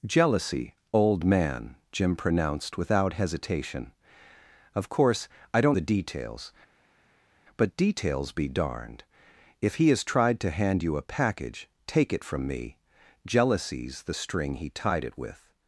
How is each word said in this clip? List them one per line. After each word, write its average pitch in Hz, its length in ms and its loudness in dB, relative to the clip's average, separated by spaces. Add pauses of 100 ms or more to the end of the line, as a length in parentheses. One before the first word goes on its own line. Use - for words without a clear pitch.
"Jealousy, 113 680 2 (180)
old 104 320 4
man," 73 520 2 (160)
Jim 90 240 0
pronounced 80 600 -2
without 95 380 0
hesitation. 80 800 -4 (840)
"Of 98 160 -6
course, 127 380 2 (260)
I 113 80 4
don't 143 160 4
the 101 100 2
details, 73 720 -4 (1040)
but 107 180 0
details 78 560 0
be 73 160 -2
darned. 58 560 -6 (560)
If 107 140 0
he 160 160 6
has 123 120 4
tried 120 380 2
to 92 100 0
hand 95 320 2
you 80 140 0
a 71 60 -2
package, - 640 -4 (180)
take - 280 2
it - 100 -6
from 67 220 -4
me, 60 320 -6 (480)
jealousy's 95 800 0
the 87 100 -4
string 71 400 -4
he 71 160 -6
tied 85 340 -2
it 60 140 -8
with. - 320 -12 (180)